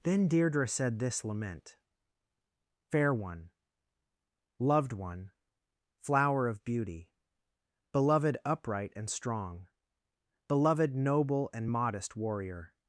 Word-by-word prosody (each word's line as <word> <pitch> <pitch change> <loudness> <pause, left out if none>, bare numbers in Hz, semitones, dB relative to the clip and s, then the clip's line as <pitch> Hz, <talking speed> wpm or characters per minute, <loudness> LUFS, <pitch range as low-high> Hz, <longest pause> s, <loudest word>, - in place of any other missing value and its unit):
Then 190 +3 +3
Deirdre 165 -5 +3
said 120 0 -1
this 125 0 -2
lament: 105 - -8 1.1
"Fair 145 -2 +4
one, 90 -7 -7 1.1
loved 135 +1 +3
one, 95 -1 -10 0.7
flower 140 -2 +3
of 110 -3 -6
beauty; 95 -9 -5 0.8
beloved 150 +2 +4
upright 115 -10 -3
and 105 +1 -6
strong; 95 -7 -5 0.8
beloved 155 0 +3
noble 140 +1 +1
and 115 0 -4
modest 115 -5 -2
warrior. 95 -6 -6
120 Hz, 100 wpm, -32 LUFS, 100-145 Hz, 1.1 s, Fair